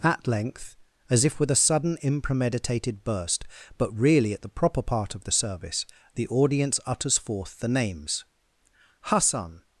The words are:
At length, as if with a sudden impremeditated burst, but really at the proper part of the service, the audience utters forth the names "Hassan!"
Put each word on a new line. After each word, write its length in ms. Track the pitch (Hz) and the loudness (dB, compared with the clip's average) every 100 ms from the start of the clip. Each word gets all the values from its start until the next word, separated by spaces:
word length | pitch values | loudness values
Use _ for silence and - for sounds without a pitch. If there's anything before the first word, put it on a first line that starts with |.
At 240 | 160 - - | 2 0 -2
length, 480 | 110 117 - - - - _ _ | -2 -2 -8 -18 -20 -20 _ _
as 140 | 123 | 4
if 160 | 151 - | 4 2
with 120 | 143 | 0
a 40 | |
sudden 420 | 135 - 151 170 165 | 4 4 4 0 -2
impremeditated 1040 | 135 143 - 131 123 117 - 120 127 101 | 0 0 0 0 0 -2 -2 -2 -2 -4
burst, 420 | - 101 87 - - - - - | -4 -4 -2 -4 -6 -14 -20 -4
but 140 | 110 | -2
really 420 | 107 135 160 107 | 2 6 6 4
at 80 | 101 | -2
the 80 | 104 | -10
proper 320 | - 170 - | 0 0 0
part 320 | - 117 101 | -2 -2 -2
of 120 | 98 | -8
the 60 | - | -2
service, 540 | - 110 92 - - - - _ | -2 -2 -8 -6 -8 -8 -14 _
the 120 | - 117 | -8 -2
audience 500 | 120 143 139 139 - | 2 2 2 0 -2
utters 320 | - 127 139 - | -2 -4 0 -2
forth 400 | - 101 92 - | -2 -6 -6 -6
the 80 | 117 | -2
names 580 | 131 110 85 76 - - _ _ _ _ _ _ _ | 0 0 -4 -6 -8 -8 _ _ _ _ _ _ _
"Hassan!" 640 | - 214 - 131 85 82 _ _ | -2 2 2 0 -8 -14 _ _